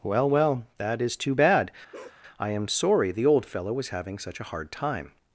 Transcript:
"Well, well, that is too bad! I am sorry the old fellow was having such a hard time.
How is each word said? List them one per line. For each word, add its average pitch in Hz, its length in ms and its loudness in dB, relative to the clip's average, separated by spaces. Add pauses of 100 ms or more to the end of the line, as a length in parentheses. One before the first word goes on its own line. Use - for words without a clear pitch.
"Well, 117 260 2
well, 143 380 2 (100)
that 113 240 -4
is 120 140 -2
too 135 200 -2
bad! 147 380 4 (680)
I 104 120 -4
am 104 180 -2
sorry 170 440 2
the 110 140 0
old 143 200 6
fellow 95 260 -6
was 131 160 -4
having 95 300 -6
such - 220 -12
a - 40 -8
hard 80 260 -8
time. 131 420 -6 (220)